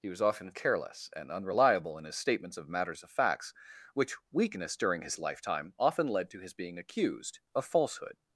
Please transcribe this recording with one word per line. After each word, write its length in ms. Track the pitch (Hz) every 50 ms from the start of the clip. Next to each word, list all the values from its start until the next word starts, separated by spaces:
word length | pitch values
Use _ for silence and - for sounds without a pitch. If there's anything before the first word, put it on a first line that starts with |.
He 80 | - 98
was 120 | 90 92
often 300 | 110 104 - - 95 95
careless 580 | - - - 143 113 82 69 - - - - - -
and 160 | - 76 65
unreliable 640 | 82 95 98 95 98 113 127 131 107 92 78 82 78
in 80 | 80 78
his 120 | 76 -
statements 400 | - - 139 117 104 - 90 -
of 100 | 90 80
matters 360 | 71 85 90 90 87 82 - -
of 80 | -
facts, 420 | - - 131 101 71 - - - - - - - - - - - _
which 220 | 139 135 - - - _ _
weakness 440 | - 160 233 214 - 92 87 78 -
during 280 | - 113 98 87 82 80
his 160 | 76 - -
lifetime 540 | 82 76 73 - - 101 85 73 76 90 _
often 300 | - 123 147 160 - 160
led 220 | 135 104 95 90 -
to 80 | - 95
his 140 | 92 90 -
being 260 | - 90 87 87 87
accused 600 | 87 - - 226 190 107 69 55 - - - - _ _ _
of 120 | 135 -
falsehood. 520 | - - 170 151 123 - - - - - _ _ _ _